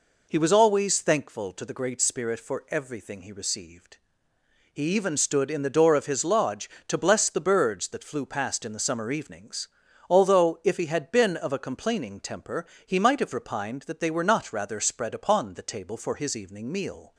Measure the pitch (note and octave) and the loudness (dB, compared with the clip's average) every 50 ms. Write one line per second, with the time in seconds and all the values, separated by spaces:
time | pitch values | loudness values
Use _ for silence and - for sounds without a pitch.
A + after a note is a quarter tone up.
0 | _ _ _ _ _ _ - D#3+ D#3 D#3 G3 G#3+ A3+ G#3+ G3+ G3+ G3+ G3 - - | _ _ _ _ _ _ 0 0 4 6 8 8 8 6 6 2 2 0 -2 0
1 | - - D#3 D3 B2 - - A2+ G#2 F#2+ F2+ - A#2+ A#2 B2 - B2+ B2+ B2 - | 2 2 2 2 0 -8 -8 -8 -8 -8 -8 -10 -12 -10 -8 -6 -6 -6 -2 -2
2 | - - - C3 A#2+ A2+ A2+ A2 - - C3+ - - _ E3 D#3 C3+ B2+ B2+ G#2 | -2 -2 -2 -2 -4 -4 -4 -4 -6 -6 -6 -6 -6 _ -6 -6 -6 -6 -12 -12
3 | - - G#2 F#2+ F2 G#2 G2+ G2+ F#2+ - - A2 F2 E2 E2+ F2 _ _ - _ | -12 -12 -14 -14 -14 -16 -14 -8 -6 -6 -6 -6 -8 -16 -20 -20 _ _ -20 _
4 | _ _ _ _ _ _ _ _ _ _ _ _ _ _ _ - C#3+ D#3+ F#3+ A3+ | _ _ _ _ _ _ _ _ _ _ _ _ _ _ _ -4 -2 0 0 0
5 | F#3+ F#3+ D3+ C3+ - - - C#3+ C3+ C3+ D#3 D3 C#3 C#3 B2 D#3 D#3+ E3 D3+ C#3 | 0 0 0 0 0 2 2 2 2 2 -2 -4 -4 2 4 6 6 8 6 4
6 | - D3 C#3 A#2+ - D#3+ G#3 A3+ F3+ A2+ G#2 G#2 - - - - _ - - D#3 | 2 -2 -4 -2 0 2 2 2 2 0 -2 -6 -10 -16 -16 -20 _ -4 -4 2
7 | D#3 F3 G#3+ G#3 - - - F#3 D3+ F#3 G3 F#3+ D3 A2+ G2+ F2 - - - A2 | 4 4 4 4 4 0 -2 -2 2 2 4 4 4 2 0 -4 -8 -10 -10 -14
8 | - - - D3+ C3 _ - C#3+ C3+ A2+ - - - A2 G#2+ G#2+ - - C3 A2+ | -12 -6 -6 -6 -6 _ -4 -4 -4 -4 -4 -6 -6 -8 -6 -4 -2 -2 -2 -2
9 | A2 A2+ C#3+ D#3 C#3 - E2 E2 G2 A#2+ - - - - _ _ _ _ _ _ | -4 -4 -6 -6 -8 -12 -18 -20 -18 -12 -10 -12 -12 -12 _ _ _ _ _ _
10 | - _ F3 F#3+ F#3+ F3+ G3 F#3 E3+ E3 D#3+ - _ F#3+ E3+ - F3 C#3+ D#3+ E3+ | -2 _ 6 6 8 8 6 6 6 4 2 2 _ 0 0 0 -2 0 -2 -2
11 | C#3 _ - A#3+ A#3 G3+ E3+ D3 - C#3+ C#3 B2+ - C#3 C3 - - A3 A#3+ G3+ | -2 _ 4 4 4 4 2 -2 -2 -2 -4 -4 -4 -8 -8 -4 -4 -4 -2 -2
12 | C3 G2+ G2+ F#2+ - - A2+ F2+ - - A2+ D#3+ E3+ _ - - _ _ F#3+ F#3 | -6 -8 -10 -12 -10 -10 -10 -10 -10 -8 -8 -8 -8 _ -20 -20 _ _ 0 0
13 | G3 B3 C#4+ C4 G#3 - C#3 A#2 - - B2+ G#2+ G2+ G#2+ B2 C#3+ - - D#3 _ | 0 0 0 -2 -4 -6 -6 -10 -8 -6 -6 -6 -6 -6 -8 -10 -10 -12 -8 _
14 | E3+ E3 D#3 E3+ E3+ G3 A3 F#3+ - - - G#2 G2+ G2+ A2+ G#2 - - - - | -4 -2 -2 -2 0 0 0 0 -2 -6 -6 -8 -6 -6 -6 -4 -4 -4 -4 -4
15 | A#2+ A2 G#2+ A2+ - - G#3 G3+ C3+ G2 F2+ - - - - G#2+ F2+ E2+ A2 A2+ | -8 -8 -8 -6 0 0 0 0 0 -6 -10 -12 -12 -10 -10 -10 -10 -10 -12 -8
16 | - C#3+ A2+ - D3 C3+ - A2+ G2 F2+ G2 G#2 A2 B2 E3+ G3+ F3+ A#2 F2 F2 | -6 -6 -6 -4 -4 -6 -6 -8 -10 -12 -12 -12 -10 -8 -6 -6 -6 -8 -10 -12
17 | E2 - _ | -18 -20 _